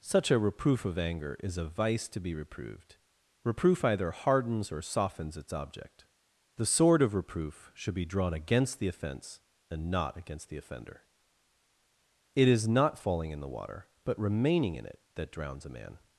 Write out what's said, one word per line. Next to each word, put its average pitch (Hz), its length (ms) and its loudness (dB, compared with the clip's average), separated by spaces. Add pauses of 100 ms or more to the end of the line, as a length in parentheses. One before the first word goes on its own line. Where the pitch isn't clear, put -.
Such - 280 2
a 127 80 6
reproof 120 440 2
of 87 140 -2
anger 82 440 -4
is 90 180 -4
a 82 60 -2
vice 110 420 -2
to - 120 -8
be 87 140 -4
reproved. 65 640 -10 (480)
Reproof 170 420 4
either 98 240 2
hardens 117 640 0
or 76 100 -6
softens 87 560 -4
its 73 160 -10
object. - 520 -10 (500)
The 117 100 -2
sword 160 380 6
of 107 100 2
reproof 82 640 -4
should - 180 -6
be 90 140 -2
drawn 90 260 0
against 117 460 2
the 101 80 0
offense - 540 -8 (280)
and 80 220 -4
not 87 260 -2
against 78 320 -12
the 76 80 -8
offender. - 480 -14 (1300)
It 131 120 8
is 113 200 6
not 131 300 4
falling 82 320 -2
in 76 120 -8
the 69 60 -8
water, 52 420 -10 (140)
but - 140 -2
remaining 110 560 2
in 60 140 -10
it, - 160 -16 (140)
that 78 160 -6
drowns 71 340 -8
a 71 40 -12
man. 52 300 -14 (180)